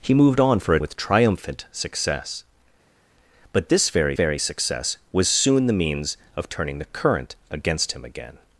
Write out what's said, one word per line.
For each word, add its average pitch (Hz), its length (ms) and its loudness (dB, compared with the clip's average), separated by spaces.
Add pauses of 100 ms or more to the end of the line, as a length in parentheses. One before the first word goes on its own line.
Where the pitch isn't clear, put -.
He - 140 2
moved 139 240 6
on 131 200 6
for 90 140 2
a 78 60 4
with 76 180 -4
triumphant 101 720 0
success; - 720 -6 (1080)
but 95 160 0
this - 200 2
very 73 280 0
very 76 260 0
success - 600 -6 (140)
was 92 160 2
soon 135 380 2
the 120 60 2
means 76 460 -2 (180)
of - 120 -6
turning 71 320 -8
the 73 100 -12
current - 460 -2 (160)
against 80 400 -4
him 64 120 -12
again. 62 360 -16 (200)